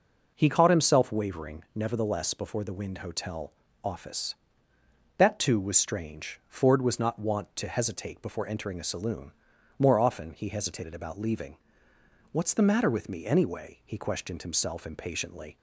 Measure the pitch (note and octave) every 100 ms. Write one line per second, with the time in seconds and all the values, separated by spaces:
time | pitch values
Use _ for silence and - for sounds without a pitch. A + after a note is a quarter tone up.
0 | _ _ _ _ D3+ - E3+ E3+ - C#3
1 | B2+ G#2+ G#2 E2+ D2+ D#2 - G#2+ A2 A2+
2 | G#2+ F2 - - F#2 A2 G2+ F#2 G2+ F#2+
3 | F2+ D#2+ - E2 D2 _ _ _ G2+ F2+
4 | - - - - _ _ _ _ _ _
5 | _ - G3+ G#3 - A2 F#2+ G2 - G2+
6 | D#2+ D#2 - - _ - C3 C3+ B2 -
7 | A#2 - G#2+ G#2 F#2+ - G#2 - A#2 G2
8 | F2 D2 G#2+ - G2 G#2+ G#2 F2+ E2 F2
9 | A2 D#2 C#2 _ _ _ _ _ C#3 A2
10 | B2 - E2 - G#2 G#2+ F#2+ - D#2+ D#2
11 | E2+ F2+ A2 A2 C#2 - _ _ _ _
12 | _ _ _ D3+ F3 - G3+ A3 G#3 A2
13 | - F2 F#2+ D#3 A#2+ - - - _ G#2+
14 | - F#2+ - E2+ F2 - F2 E2 E2 D#2
15 | F2+ D#2+ - F2+ D#2 -